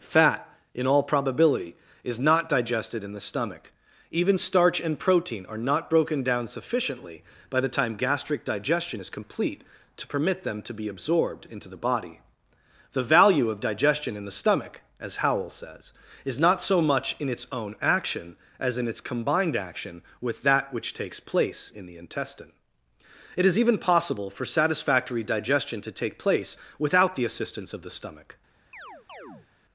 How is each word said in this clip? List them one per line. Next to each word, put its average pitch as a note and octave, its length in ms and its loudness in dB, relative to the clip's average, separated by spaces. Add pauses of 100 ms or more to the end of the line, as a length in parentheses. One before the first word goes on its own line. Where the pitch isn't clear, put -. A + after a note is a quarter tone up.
Fat D#3 480 2 (240)
in B2+ 140 -2
all C#3 160 4
probability C#3 720 2 (280)
is A#2 160 -4
not D#3 300 2
digested A#2 540 -2
in G2 80 -8
the G#2 100 -8
stomach; A2 500 -4 (380)
even F3 260 2
starch F3+ 440 4
and D#3 180 -2
protein D#3+ 480 0
are A2 140 -10
not C#3 320 -2
broken D#3 320 2
down B2 240 0
sufficiently A2 760 -6 (280)
by C3 80 2
the B2+ 100 0
time A#2+ 260 0
gastric B2+ 480 -2
digestion A#2+ 560 -2
is F#2+ 140 -8
complete A2+ 540 -6 (320)
to - 100 -6
permit D#3+ 380 -2
them G#2+ 180 -4
to - 100 -8
be A2 140 -6
absorbed G#2+ 640 -2
into G2+ 180 -12
the F#2 80 -14
body. A2 440 -2 (720)
"The C3 100 0
value D#3 480 6
of G2+ 80 -4
digestion A2+ 560 0
in G2+ 100 -8
the G2+ 140 -2
stomach," F3 440 0 (180)
as G2+ 160 -4
Howell G#2 340 0
says, - 420 -8 (320)
"is B2+ 140 -2
not F3+ 240 4
so F#3 180 4
much - 380 0
in C#3 100 -4
its - 220 -4
own A2 300 -6
action A#2+ 560 -2 (240)
as B2 180 -2
in A#2+ 80 -2
its A2 140 -4
combined C3+ 560 -2
action F2+ 480 -8 (160)
with A#2+ 220 -4
that C#3 300 4
which A#2+ 200 -4
takes F#2+ 260 -8
place - 560 -2
in F#2+ 120 -12
the F2 100 -14
intestine." F2 560 -8 (840)
It F3+ 100 0
is F#3 140 6
even A#3 200 4
possible A#2 520 2
for - 140 -8
satisfactory C3 800 2
digestion A2+ 560 0
to A2 100 -8
take - 300 -6
place C#3 360 0 (220)
without F3+ 380 2
the B2+ 80 0
assistance - 480 -4
of F#2 100 -10
the F2+ 80 -10
stomach. D#2 460 -8 (1400)